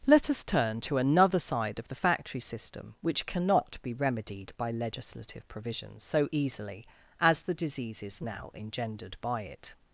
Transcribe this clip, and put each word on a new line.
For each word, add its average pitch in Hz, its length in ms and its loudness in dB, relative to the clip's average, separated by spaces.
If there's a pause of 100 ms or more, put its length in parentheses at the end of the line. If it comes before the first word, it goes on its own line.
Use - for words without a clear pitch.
Let 294 240 8
us - 120 2
turn 113 380 0
to - 160 0
another 170 400 6
side 113 400 2
of 113 100 -10
the - 120 -12
factory - 420 0
system - 600 -4
which - 260 -2
cannot 185 560 2
be 123 100 -6
remedied 113 640 -4
by 117 140 -4
legislative 117 760 -6
provisions 110 560 -8
so 147 280 2
easily 110 540 0 (340)
as 165 220 6
the 180 120 -4
diseases 117 680 0
now 110 320 -8
engendered 110 680 -8
by 120 220 -4
it. - 320 -10 (200)